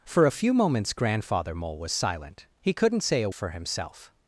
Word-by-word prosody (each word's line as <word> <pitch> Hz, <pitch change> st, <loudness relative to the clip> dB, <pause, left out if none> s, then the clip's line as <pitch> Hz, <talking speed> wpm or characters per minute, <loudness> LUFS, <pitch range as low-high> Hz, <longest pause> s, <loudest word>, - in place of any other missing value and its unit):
For 170 Hz, -3 st, +5 dB
a 145 Hz, -, +5 dB
few 230 Hz, -, +1 dB
moments 140 Hz, -, +3 dB
Grandfather 105 Hz, -8 st, -1 dB
Mole 85 Hz, -2 st, -7 dB
was 80 Hz, 0 st, -5 dB
silent. -, -, -3 dB, 0.2 s
He 190 Hz, -, +1 dB
couldn't 225 Hz, +2 st, +2 dB
say -, -, +2 dB
a 105 Hz, -, -1 dB
for 100 Hz, -, -6 dB
himself. 85 Hz, 0 st, -7 dB
110 Hz, 195 wpm, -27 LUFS, -, 0.2 s, For